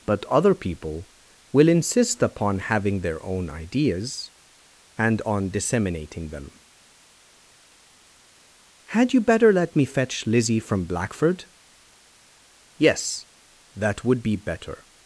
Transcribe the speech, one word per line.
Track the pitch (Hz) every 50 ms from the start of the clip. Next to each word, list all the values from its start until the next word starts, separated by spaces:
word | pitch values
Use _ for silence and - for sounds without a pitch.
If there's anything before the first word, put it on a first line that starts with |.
| _
But | - 104 101 -
other | - 127 143 175 202 175
people | - - 95 82 - - 78 76 80 92 _ _ _ _ _ - _ _ _
will | - 135 156 165
insist | 170 170 156 - - 240 240 - - - -
upon | 107 - - 107 101 98 95
having | - - 113 107 98 104 101 95
their | 90 87 80 78 -
own | 101 92 92 90 78
ideas, | 73 80 80 82 - 131 151 123 85 90 107 135 - - - - - - - _ _ _ _ _ _ - _ _ _
and | - 113 113 113 104 -
on | 110 104 101 98 95
disseminating | 92 101 - - - 117 104 92 85 80 76 73 - - 82 76
them. | 78 73 69 67 - - - _ _ _ - - _ _ _ _ _ _ _ _ _ _ _ _ _ _ _ _ _ _ _ _ _ _ _ _ _ _ _ _ _ _ _ _ _ _ _ _ _ _ _
Had | - - 214 254 247 -
you | 254
better | 208 - 226 220 233 220 196
let | 180 175 165 -
me | 151 135
fetch | - - 139 127 - - - -
Lizzie | 110 110 120 117 113 113 110
from | - - 110 98 90
Blackford?'' | 85 90 85 92 - - - 151 165 185 180 - - - _ _ _ _ _ _ _ _ _ _ _ _ _ _ _ _ _ _ _ _ _ _ _ _
Yes, | - 151 143 101 - - - - - - _ _ _ _ _ _ _ _ _ _
that | 101 110 104 101 - -
would | 120 127 123
be | 117 113 107
better. | 95 - 90 82 - - - - - - _ _ _ _